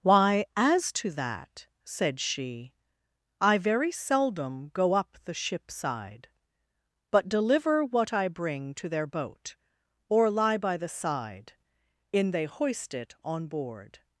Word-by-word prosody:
'Why, 200 +1 +7
as 340 +7 +4
to 205 - -2
that,' 135 -7 -7 0.2
said 135 -3 -2
she, 125 -2 -4 0.7
'I 205 +2 +6
very 230 - +2
seldom 160 - -1
go 185 0 +3
up 195 -2 0
the 175 - -8
ship 170 +1 -4
side, 115 -3 -7 0.8
but 200 -3 +4
deliver 295 +9 +3
what 240 -4 +1
I 200 -4 +1
bring 155 -6 -5
to 175 - -7
their 155 -2 -2
boat, 140 - -8 0.5
or 220 +1 +6
lie 220 +1 +3
by 195 -4 -1
the 175 0 -6
side, 120 - -6 0.6
in 195 -1 +2
they 170 -4 -1
hoist 240 - -4
it 120 -4 -9
on 160 0 -5
board. 125 -10 -9
180 Hz, 140 wpm, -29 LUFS, 140-215 Hz, 0.8 s, Why